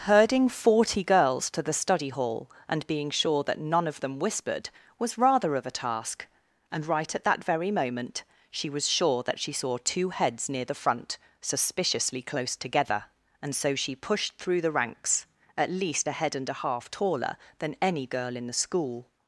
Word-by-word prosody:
Herding 225 +6 +7
forty 225 -3 +4
girls 180 -10 +5
to 165 - -2
the 155 -1 0
study 175 -8 +2
hall 125 -4 -4 0.2
and 155 -3 -2
being 145 -2 -2
sure 145 0 +3
that - - -2
none 165 +2 +1
of 150 - -5
them 135 0 -5
whispered 210 +8 -2 0.3
was 235 -1 -3
rather 255 - +5
of 130 -1 -3
a - - -6
task, 115 -4 -4 0.5
and, 160 -2 -5
right 160 -1 0
at - - -4
that - - +3
very 175 +1 0
moment 125 -10 -2 0.3
she - - -4
was 145 -1 0
sure 125 - +4
that - - -3
she 150 - -3
saw 130 -3 -1
two 180 +9 0
heads 120 -9 -1
near 130 -2 -3
the 140 - -4
front - - -2 0.2
suspiciously 130 -8 +1
close 125 0 -3
together, 130 -6 0 0.4
and 140 -2 -4
so 140 +2 +1
she 135 0 -1
pushed 210 +10 -2
through 180 -1 0
the 165 -1 +1
ranks, 120 -7 +1 0.3
at - - +1
least 175 -5 0
a 150 - -1
head 155 -1 -1
and 135 -2 -4
a - - -5
half 120 -1 -3
taller 200 -3 -1 0.2
than 155 -3 -4
any 165 -9 +1
girl 125 0 -4
in 120 0 -8
the 120 - -9
school. 125 -5 -1
150 Hz, 190 wpm, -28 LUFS, 130-180 Hz, 0.5 s, Herding